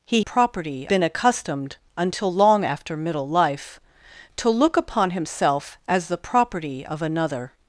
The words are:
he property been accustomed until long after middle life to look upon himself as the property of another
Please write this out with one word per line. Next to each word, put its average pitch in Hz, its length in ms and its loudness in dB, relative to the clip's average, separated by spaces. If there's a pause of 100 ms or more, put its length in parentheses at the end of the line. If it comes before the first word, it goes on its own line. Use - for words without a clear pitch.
he 226 180 2
property 175 680 -2
been 190 160 2
accustomed 160 720 0 (200)
until 180 360 -2
long 202 300 6
after 143 320 -4
middle 156 320 -4
life 156 540 0 (560)
to - 120 0
look 254 280 4
upon 202 340 0
himself 156 760 -2
as 180 200 0
the - 100 -2
property 160 680 -2
of 151 160 -6
another 156 520 -2 (160)